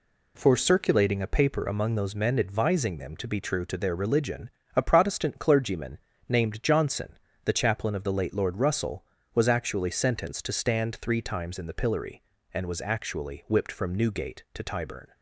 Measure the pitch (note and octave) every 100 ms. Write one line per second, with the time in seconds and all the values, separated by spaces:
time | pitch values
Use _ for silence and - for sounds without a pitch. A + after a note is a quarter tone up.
0 | _ _ _ - C#3 B2+ - F#3 - A#2+
1 | G2+ G2 F#2+ - C#3 - - G#2 A2 A2
2 | G2 G#2 A2 C3 G2 G2+ C3 F3+ A#2+ D#2+
3 | C2 D#2+ A#2 A2 - F#2 F2 F2 F#2+ F2
4 | G2+ C#3+ B2+ D2+ - _ _ - - E3
5 | G3 - D3+ - - C#3+ A2+ F2 C2+ C#2+
6 | _ _ - A#2+ A2+ A2 - D#3 D3+ -
7 | - - _ _ - - A#2+ G#2+ A2 G2+
8 | G2+ F#2+ F#2 G2+ F#2+ F#2 C#3 - C2+ D2
9 | _ _ _ - A2+ A#2+ - G2+ F2+ -
10 | C3 A#2 D2+ - - - - A2+ A2+ -
11 | - A#2 - F#2 E2+ F2+ E2 - A#2 F#2+
12 | G#1 - _ _ _ F#2 F2+ F2 F2+ A2+
13 | - E2 C#2+ C#2+ - G#2+ - - F2+ F#2
14 | A#2 G2+ C2+ - _ - - F#2+ D2 B1
15 | - _